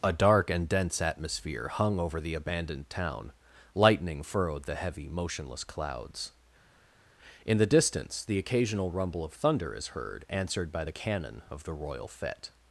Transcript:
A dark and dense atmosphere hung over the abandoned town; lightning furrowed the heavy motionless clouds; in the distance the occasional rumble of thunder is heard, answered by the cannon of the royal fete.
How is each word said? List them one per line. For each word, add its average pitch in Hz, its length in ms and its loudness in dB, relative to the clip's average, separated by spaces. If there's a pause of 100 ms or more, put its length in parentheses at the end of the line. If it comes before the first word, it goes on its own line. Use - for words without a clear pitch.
A 98 80 4
dark 98 380 6
and 87 180 0
dense 92 320 0
atmosphere 76 680 -4
hung 104 320 2
over 82 200 -2
the 80 140 -4
abandoned 80 560 -4
town; 67 440 -6 (420)
lightning 87 480 6
furrowed 80 400 -2
the 76 100 -4
heavy 76 340 -4
motionless 80 560 -6
clouds; - 680 -8 (1160)
in 110 120 4
the 104 80 8
distance - 580 4
the 104 160 0
occasional 104 540 2
rumble 87 340 -2
of 80 80 -10
thunder 101 400 0
is - 240 -8
heard, 52 320 -8
answered 92 420 -2
by 80 140 -4
the 80 80 -4
cannon 82 640 -4
of 73 140 -10
the 82 100 -6
royal 71 340 -8
fete. - 440 -8 (180)